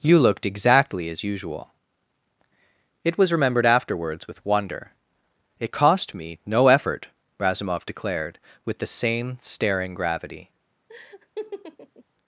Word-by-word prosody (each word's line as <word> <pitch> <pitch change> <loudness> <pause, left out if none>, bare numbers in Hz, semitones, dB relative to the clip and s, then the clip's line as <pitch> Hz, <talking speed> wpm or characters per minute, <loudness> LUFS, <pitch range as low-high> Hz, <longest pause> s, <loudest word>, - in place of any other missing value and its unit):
You 170 +3 +8
looked 105 - +3
exactly 100 - +3
as 80 -1 -6
usual. 100 -2 -7 1.3
It 170 +2 -1
was 190 -3 +5
remembered 130 -7 +3
afterwards 85 -10 +1
with - - -16
wonder..." 105 -2 -3 0.7
"It - - -6
cost 155 - +3
me 85 -3 -11
no 120 +5 +4
effort," 135 +2 +3 0.3
Razumov 95 -2 -1
declared, - - -6 0.3
with - - -6
the - - -5
same 120 +2 -2
staring 95 -5 -2
gravity. 85 -1 -6
105 Hz, 110 wpm, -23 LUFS, 95-130 Hz, 1.3 s, You